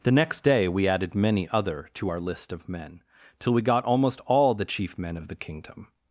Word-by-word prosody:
The 125 - +3
next 155 +5 +3
day 135 -9 +5
we 95 +2 +1
added 95 -2 0
many 100 -3 +1
other - - -3
to - - -4
our 85 0 -4
list 90 0 -8
of 80 -1 -13
men, 85 -1 -11 0.4
till 120 -1 0
we 120 - +3
got 125 +1 +2
almost 130 +1 +2
all 135 0 +5
the 100 -3 -4
chief 90 0 -5
men 85 -2 -7
of 80 -2 -13
the - - -10
kingdom. 75 0 -14
95 Hz, 225 wpm, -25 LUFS, 85-125 Hz, 0.4 s, day